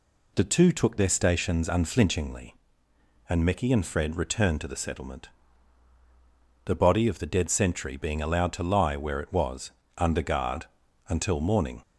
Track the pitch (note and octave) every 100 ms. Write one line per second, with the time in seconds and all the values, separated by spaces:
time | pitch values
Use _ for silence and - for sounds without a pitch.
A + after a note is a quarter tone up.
0 | _ _ _ - F#2+ - F3+ E3+ A2 -
1 | F#2+ - F#2 F2 - E2+ D#2+ E2+ E2+ -
2 | F#2+ - C#2 B1 B1 _ _ _ _ _
3 | _ _ - E2+ E2+ F2+ B2 A#2+ E2+ E2+
4 | D#2 E2 E2 - G2 D2+ D2 B1+ - C2+
5 | C2 C2 - _ _ _ _ _ _ _
6 | _ _ _ _ _ _ - F2 F2+ G2
7 | A2+ - E2 F#2 F2 - F#2+ - C2+ C2+
8 | D#2+ D2+ D2+ E2+ F2 - F2 G2+ D#2+ C#2+
9 | D2 C#2+ - F#2 C2+ C2 - _ _ -
10 | E2+ D#2+ C#2+ D2 B1+ C#2 - _ _ _
11 | - E2 - D2+ E2 G#2+ C#2 A#1+ _